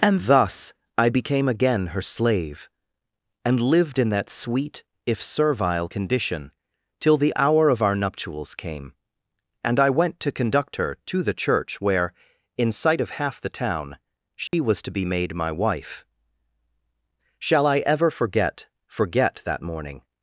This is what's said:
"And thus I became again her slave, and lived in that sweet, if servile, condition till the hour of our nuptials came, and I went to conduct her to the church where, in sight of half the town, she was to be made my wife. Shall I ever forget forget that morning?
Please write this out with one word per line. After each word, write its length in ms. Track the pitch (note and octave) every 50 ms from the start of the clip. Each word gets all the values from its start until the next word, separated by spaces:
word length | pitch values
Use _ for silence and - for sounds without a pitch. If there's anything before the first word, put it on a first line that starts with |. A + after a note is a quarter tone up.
"And 200 | - G3+ G2 F#2
thus 520 | F#2 G#2+ C#3 C3+ A2 F#2+ - - - - - _ _ _ _
I 120 | - A#2 A#2+
became 380 | A#2 C3 A#2+ - C#3+ C#3 C#3
again 400 | C3+ A#2 G2+ C3 B2+ B2 G2+ F#2
her 140 | E2+ E2 G2
slave, 680 | - - - - A2+ A#2+ A2 F#2+ E2 D2+ C#2+ - - _ _ _ _ _ _ _ _ _ _ _ _ _ _ _ _
and 140 | A#2+ B2+ A#2+
lived 400 | A#2 B2+ D#3 F3 E3+ D3+ C3 C3
in 100 | A#2+ A2
that 220 | G#2+ G2+ G2+ -
sweet, 520 | - - - A#2+ A#2 C3 C#3+ D3 - - _ _ _ _ _
if 160 | - A2+ -
servile, 680 | - - - - D3+ D3+ C#3 G#2 G2+ F2 F2 E2+ E2+
condition 640 | F2 - G2+ G2 E2+ B2+ B2 - - F2+ D#2 C#2+ C#2 _ _ _ _ _ _ _ _ _ _
till 160 | - D#3 D#3
the 160 | C#3 C#3+ D3 -
hour 320 | - C#3 C#3+ D#3 D#3 D#3+ D3+
of 140 | B2+ G#2+
our 120 | A2+ G2+ G2+
nuptials 600 | G2+ G2+ F#2+ - - - F2+ D2+ D2+ D2 - -
came, 400 | - - E2+ D#2 C#2+ C#2 C#2 _ _ _ _ _ _ _ _ _ _ _ _ _ _ -
and 140 | A#2 A#2+ B2+
I 100 | C#3 C#3
went 300 | C3 C#3+ F3 F#3 - _
to 120 | - D3
conduct 440 | - - B2 A2+ G2+ C#3+ C#3+ _ -
her 200 | - F2 D2 C#2+ _ _
to 160 | - - F#3
the 120 | C#3+ G#2+ F#2
church 460 | - - - B2 - - - - -
where, 320 | G2 G2+ F#2+ F2+ F2 F2 _ _ _ _ _ _ _ _ _
in 140 | - A#2+ A#2
sight 300 | A2 - - D#3+ E3 D3+
of 100 | A#2+ -
half 300 | - - D3 C#3+ - -
the 80 | - G2
town, 500 | - - B2+ A2 F2 D#2 D2 C#2 C#2+ _ _ _ _ _ _ _ _
she 260 | - - - - E3+
was 220 | C#3+ A2+ G#2 -
to 80 | - G#2
be 140 | F2+ G2+ F#2
made 300 | F2+ F#2 F2+ F2+ E2 E2
my 160 | F2 E2 E2
wife. 540 | D#2+ D#2+ G2+ A2+ F#2 C#2+ - - - - _ _ _ _ _ _ _ _ _ _ _ _ _ _ _ _ _ _ _ _ _ _ _ _ _ _ _ _
Shall 280 | - - D#3+ D3 C#3+
I 120 | D3 C#3 C#3+
ever 320 | - - D#3+ D3 E3 D#3+
forget 560 | - - B2+ G#2 - A2 F#2+ D#2+ - - - _ _ _ _
forget 560 | _ - - G#2+ F2 E2+ B2 B2+ F#2+ _ - -
that 180 | - D#2 -
morning? 400 | C#2+ E2+ E2 D#2+ D2+ C#2+ C#2 B1+ _ _ _ _